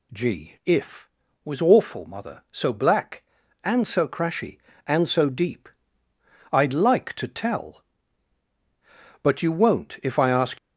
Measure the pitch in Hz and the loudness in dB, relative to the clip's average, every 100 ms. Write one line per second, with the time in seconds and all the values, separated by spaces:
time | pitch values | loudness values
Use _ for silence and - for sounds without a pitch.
0 | _ 101 120 87 76 _ - 170 - - | _ -4 -2 -2 -10 _ 0 0 0 -20
1 | _ _ _ _ - 139 165 214 - 104 | _ _ _ _ -12 -2 6 6 6 -14
2 | 82 98 82 - _ - 143 101 139 202 | -12 -14 -14 -16 _ -4 -2 0 2 2
3 | - - _ _ _ _ 185 247 226 - | -2 -20 _ _ _ _ -2 -2 0 -2
4 | 151 - 170 - - - _ _ - 156 | -4 -4 -6 -4 -12 -16 _ _ -2 0
5 | 165 - 147 131 175 - - _ _ _ | 2 2 0 0 -4 -6 -20 _ _ _
6 | _ _ _ _ _ 143 143 139 214 254 | _ _ _ _ _ 0 2 2 2 2
7 | - - - - 233 208 78 - _ _ | -2 -10 -10 -6 -6 -6 -8 -20 _ _
8 | _ _ _ _ _ _ _ _ _ - | _ _ _ _ _ _ _ _ _ -20
9 | - _ 147 139 165 160 226 131 - - | -20 _ 0 0 -2 2 2 2 -4 -8
10 | 135 139 131 127 127 - _ | -4 0 2 2 0 -6 _